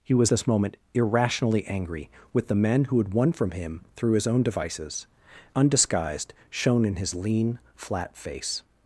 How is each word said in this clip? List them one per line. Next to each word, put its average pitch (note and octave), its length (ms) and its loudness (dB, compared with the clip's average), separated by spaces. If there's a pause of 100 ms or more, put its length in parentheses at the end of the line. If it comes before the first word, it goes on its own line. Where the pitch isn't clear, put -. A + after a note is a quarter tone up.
He - 100 0
was A#2+ 180 4
this - 180 0
moment G2+ 300 2 (180)
irrationally A#2 720 2
angry E2+ 440 -6 (220)
with A#2+ 160 0
the G#2+ 60 -2
men A2 320 2
who B2+ 120 0
had G2 160 0
won B2+ 180 2
from G2 200 -2
him E2 320 -10 (120)
through A#2 160 0
his G#2+ 160 2
own B2 140 2
devices, E2 680 -6 (480)
undisguised G2 760 0 (180)
shone A#2+ 340 2
in G2 120 -2
his F#2+ 180 -6
lean A2 440 -2 (160)
flat - 400 -8
face. - 480 -10 (240)